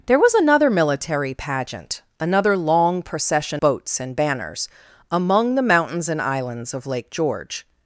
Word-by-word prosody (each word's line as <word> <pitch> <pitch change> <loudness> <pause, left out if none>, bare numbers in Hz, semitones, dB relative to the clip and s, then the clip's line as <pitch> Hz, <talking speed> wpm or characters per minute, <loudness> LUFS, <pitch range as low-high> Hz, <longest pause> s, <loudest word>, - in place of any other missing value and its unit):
There 260 +2 +5
was 485 -1 +6
another 295 - +5
military 145 -5 0
pageant, 130 -2 -6 0.2
another 195 +5 +2
long 170 +1 +2
procession 150 -1 -2
boats 145 -3 0
and 130 0 -8
banners, 140 -1 -3 0.4
among 195 +9 +2
the 270 - +2
mountains 170 -5 +2
and 155 -2 -2
islands 125 -3 -4
of 135 -1 -9
Lake 125 -4 -6
George. - - -4
160 Hz, 145 wpm, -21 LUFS, 135-190 Hz, 0.4 s, was